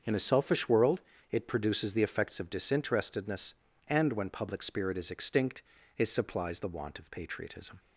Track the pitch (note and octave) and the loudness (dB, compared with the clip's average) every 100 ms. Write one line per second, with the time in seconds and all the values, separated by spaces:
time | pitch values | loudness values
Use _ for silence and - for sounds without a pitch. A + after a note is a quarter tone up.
0 | - G#2+ - C3 - B2+ - A2 B2 F#3 | 0 0 4 4 4 0 6 6 6 2
1 | _ - _ A2+ - A#2+ G#2+ G#2 G#2+ G#2 | _ -20 _ -4 0 0 2 0 0 2
2 | G#2+ - G#2 - F2 F#2 - C#3+ - A2 | 2 2 -2 -4 -6 -6 0 0 2 0
3 | - G#2+ G2 G2 - - _ _ - D3 | 0 -6 -4 -6 -6 -10 _ _ 0 2
4 | D#3 G#2+ F#2+ - G2+ G2 - - F#2+ F#2 | 2 0 -4 -4 -6 -4 -4 -2 -2 -2
5 | F2 F#2 - C#3 C3 - _ _ _ - | -6 -6 0 2 2 -4 _ _ _ 0
6 | A2+ - A2 G2+ F2 E2+ F#2+ E2+ C#2+ - | 2 2 0 -4 -4 -4 -6 -6 -8 -10
7 | D#2 - D#2+ - E2 - - F#2+ _ | -12 -10 -8 -8 -10 -12 -14 -16 _